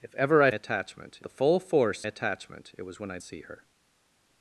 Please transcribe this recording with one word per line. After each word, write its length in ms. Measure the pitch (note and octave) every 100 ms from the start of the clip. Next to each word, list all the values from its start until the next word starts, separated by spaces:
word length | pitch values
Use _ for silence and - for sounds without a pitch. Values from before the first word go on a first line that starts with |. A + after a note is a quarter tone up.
If 140 | -
ever 260 | - C#3 D#3
I 80 | C#3
attachment 680 | G#2+ - G#2+ - - - -
the 80 | -
full 300 | - C3+ F#3
force 460 | - D#3 A2+ F#2
attachment, 720 | G#2+ - A2 F#2 - - - -
it 60 |
was 160 | F#2 F2+
when 140 | G2+
I 60 | F2+
see 200 | - E2
her. 240 | - - _ _ _ _ _ _ _ _